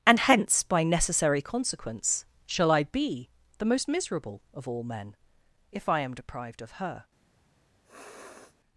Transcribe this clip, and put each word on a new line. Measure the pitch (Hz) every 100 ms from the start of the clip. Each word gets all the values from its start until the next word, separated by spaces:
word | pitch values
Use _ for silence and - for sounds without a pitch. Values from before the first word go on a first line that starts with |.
And | - 233
hence, | - 254 - -
by | - 175
necessary | 165 170 - 170 156 143
consequence, | - 240 254 - - 113 - - - _
shall | - - 165
I | 156
be | 147 269 285 131 123 _ _ _
the |
most | 214 254 -
miserable | 339 - 170 110 101 _
of | 135 127
all | 120
men, | 117 110 101 101 _ _ _ _ _
if | 196 -
I | 160
am | 131
deprived | 123 - 131 120 -
of | 113
her. | - 185 110 - _ _ _ _ _ _ _ _ - - - - - - _ _